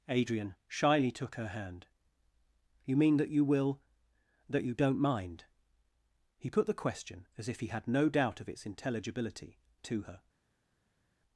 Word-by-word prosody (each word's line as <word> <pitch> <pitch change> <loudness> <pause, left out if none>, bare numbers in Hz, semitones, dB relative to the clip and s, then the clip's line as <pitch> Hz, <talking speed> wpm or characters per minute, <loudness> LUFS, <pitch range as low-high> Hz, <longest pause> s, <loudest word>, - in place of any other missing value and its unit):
Adrian 115 -7 0
shyly 145 -4 +4
took 120 -1 -8
her 115 -2 -6
hand. 95 -4 -10 1.0
"You 135 - 0
mean 150 0 +7
that 150 - +1
you 145 -1 +4
will 140 -1 +2 0.7
that 140 +2 +1
you 125 - -2
don't 135 0 +3
mind?" 105 - -1 0.9
He - - -6
put - - +3
the - - 0
question 90 0 -6
as 115 - -9
if 125 - -5
he 115 - -4
had 110 0 -7
no 140 +6 +4
doubt 140 -7 +1
of - - -12
its - - -11
intelligibility 110 +2 -6 0.2
to 110 -4 -4
her. 90 -1 -16
125 Hz, 155 wpm, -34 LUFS, 110-140 Hz, 1.0 s, mean